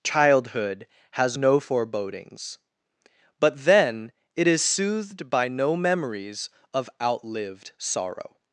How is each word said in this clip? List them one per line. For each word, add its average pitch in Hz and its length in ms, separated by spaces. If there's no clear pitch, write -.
Childhood 120 840
has 127 260
no 139 240
forebodings; 110 1000
but 143 240
then, 127 480
it 170 100
is 165 160
soothed 202 680
by 127 200
no 135 260
memories 131 760
of 131 160
outlived 110 760
sorrow. - 600